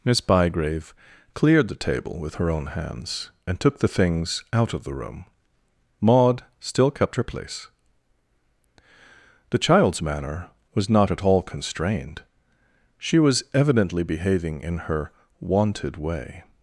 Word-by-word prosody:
Miss 120 Hz, -2 st, +3 dB
Bygrave 85 Hz, -5 st, +1 dB, 0.4 s
cleared 155 Hz, 0 st, +5 dB
the -, -, -8 dB
table 85 Hz, -, -4 dB
with 75 Hz, -1 st, -8 dB
her 85 Hz, -, -1 dB
own 80 Hz, -3 st, -3 dB
hands, 75 Hz, -, -7 dB
and 90 Hz, 0 st, -5 dB
took 140 Hz, -, +2 dB
the -, -, +3 dB
things 85 Hz, -3 st, 0 dB
out 115 Hz, -1 st, +1 dB
of -, -, -6 dB
the 70 Hz, -, -9 dB
room. 70 Hz, -2 st, -11 dB, 0.7 s
Maud 125 Hz, +3 st, +5 dB, 0.2 s
still 130 Hz, +2 st, +2 dB
kept -, -, -1 dB
her -, -, 0 dB
place. -, -, -10 dB, 1.8 s
The -, -, +2 dB
child's -, -, +4 dB
manner 75 Hz, +2 st, -6 dB, 0.2 s
was 100 Hz, -2 st, -1 dB
not 105 Hz, -3 st, +5 dB
at 95 Hz, +3 st, -4 dB
all 95 Hz, -2 st, +5 dB
constrained; -, -, -5 dB, 0.7 s
she 165 Hz, -, +2 dB
was 140 Hz, -6 st, +5 dB
evidently 110 Hz, -, +3 dB
behaving 85 Hz, -2 st, -2 dB
in 85 Hz, +1 st, -6 dB
her 80 Hz, -2 st, -5 dB, 0.3 s
wonted 100 Hz, 0 st, -1 dB
way. 80 Hz, -4 st, -8 dB
90 Hz, 135 wpm, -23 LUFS, 80-115 Hz, 1.8 s, cleared